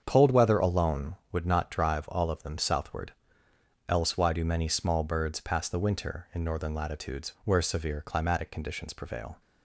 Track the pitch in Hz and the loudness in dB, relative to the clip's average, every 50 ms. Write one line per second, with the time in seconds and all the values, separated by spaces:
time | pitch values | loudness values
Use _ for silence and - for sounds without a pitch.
0 | _ - - 135 143 139 127 123 117 107 107 98 92 92 87 90 85 80 76 71 | _ 4 6 6 6 8 8 6 6 6 6 4 4 4 4 4 2 2 2 0
1 | 69 73 87 - _ _ - 90 82 87 90 87 85 - - - 82 80 78 78 | -4 -6 -8 -12 _ _ -4 -4 0 2 2 2 0 -2 -2 0 2 2 2 -2
2 | - - - 90 85 82 80 - - - 78 80 - - 85 67 67 - - - | -4 -4 -2 0 0 0 -2 -4 -6 -10 -6 -4 0 0 0 0 -2 -6 -10 -10
3 | - - - _ _ _ _ _ _ _ _ _ _ _ _ _ _ - 87 87 | -10 -10 -14 _ _ _ _ _ _ _ _ _ _ _ _ _ _ 0 0 2
4 | 82 - - - 90 85 80 85 80 82 85 82 82 80 - - - 90 82 80 | 2 0 0 2 2 2 2 2 0 0 0 0 0 0 -2 -2 0 0 0 0
5 | 78 78 85 80 80 78 78 - - - 87 80 - - - 87 98 104 101 - | 0 0 -2 -2 -2 -2 -4 -8 -4 -2 -2 -2 -2 -4 -4 0 0 0 0 -2
6 | - - - 82 - _ - 87 82 82 82 80 80 78 78 78 76 76 76 - | -4 -8 -8 -10 -12 _ -6 -4 -2 -2 -2 -2 -2 -4 -4 -4 -4 -6 -6 -8
7 | - - 67 69 - - - _ - 110 98 90 85 - - 85 80 78 73 73 | -8 -8 -8 -8 -8 -12 -16 _ 0 2 2 2 2 2 -2 -2 -2 -2 -4 -6
8 | - - - 82 80 87 87 80 80 - - - 73 - - - - - - - | -6 -4 -4 0 0 2 0 0 -2 -6 -8 -6 -6 -6 -6 -8 -10 -10 -10 -12
9 | - - - 58 57 - - _ _ _ _ _ | -10 -8 -8 -8 -8 -12 -14 _ _ _ _ _